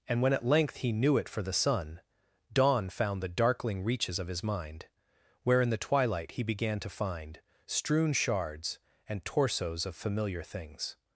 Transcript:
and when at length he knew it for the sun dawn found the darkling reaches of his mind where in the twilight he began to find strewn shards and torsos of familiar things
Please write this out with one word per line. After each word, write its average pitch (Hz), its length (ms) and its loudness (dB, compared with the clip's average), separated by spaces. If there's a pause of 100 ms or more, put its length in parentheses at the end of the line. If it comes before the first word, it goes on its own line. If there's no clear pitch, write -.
and 120 140 2
when 131 120 4
at 131 120 -2
length 147 320 4
he 123 140 0
knew 127 260 4
it 98 120 0
for - 120 -4
the 92 120 -2
sun 85 480 0 (520)
dawn 127 360 4
found 101 320 -2
the 90 80 -4
darkling 107 540 0
reaches 104 360 -2
of 90 80 -4
his 87 160 -4
mind 82 440 -6 (560)
where 127 180 4
in 120 80 2
the 113 80 2
twilight 110 540 0
he 123 120 -4
began 107 380 0
to 101 80 -8
find 82 500 -6 (260)
strewn 156 480 2
shards 85 640 -2 (280)
and 104 160 -4
torsos 90 600 0
of 92 100 -6
familiar 101 480 -2
things - 540 -8 (180)